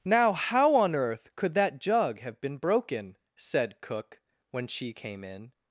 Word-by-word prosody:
"'Now 225 +2 +5
how 270 +9 +4
on 195 - +5
earth 115 -5 -3
could 190 -5 -2
that 195 -8 +2
jug 205 - +1
have 120 -1 -12
been 140 +1 -6
broken?' 160 - -1 0.2
said - - -1
cook, - - -9 0.3
when 125 -1 -5
she 120 -1 -4
came 100 -3 -11
in. 95 +5 -14
140 Hz, 170 wpm, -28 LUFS, -, 0.3 s, Now